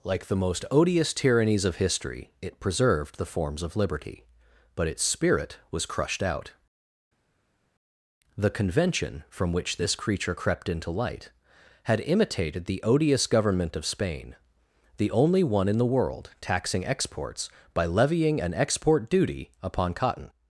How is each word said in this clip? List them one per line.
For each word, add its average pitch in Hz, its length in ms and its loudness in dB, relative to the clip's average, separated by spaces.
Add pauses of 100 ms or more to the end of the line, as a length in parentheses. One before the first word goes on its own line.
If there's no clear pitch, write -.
Like 95 220 -2
the 104 100 0
most 92 360 0
odious 165 420 4
tyrannies 110 500 4
of 92 120 0
history, 65 560 -4 (100)
it - 180 -12
preserved 95 600 0
the 87 60 -2
forms 76 360 -4
of 85 140 -6
liberty; 87 500 -4 (480)
but 82 140 0
its - 160 -4
spirit - 540 0 (120)
was 82 160 -4
crushed - 380 -4
out. 87 300 -4 (1800)
The 101 140 2
Convention 98 800 0
from 87 220 -2
which - 240 -2
this 85 180 -2
creature 95 400 -2
crept - 340 -2
into 85 220 -4
light 87 400 -6 (540)
had 113 160 2
imitated 92 680 0
the 95 160 -4
odious 139 460 4
government 95 480 2
of 80 100 -6
Spain 71 480 -6 (640)
the 104 140 0
only 170 320 4
one 101 240 2
in 107 100 2
the 120 160 2
world 87 380 -2 (100)
taxing 92 420 -2
exports - 640 -6 (280)
by 85 100 2
levying 151 560 2
an 87 100 -2
export - 560 0
duty 80 440 0 (100)
upon 90 320 -2
cotton. - 380 -4 (180)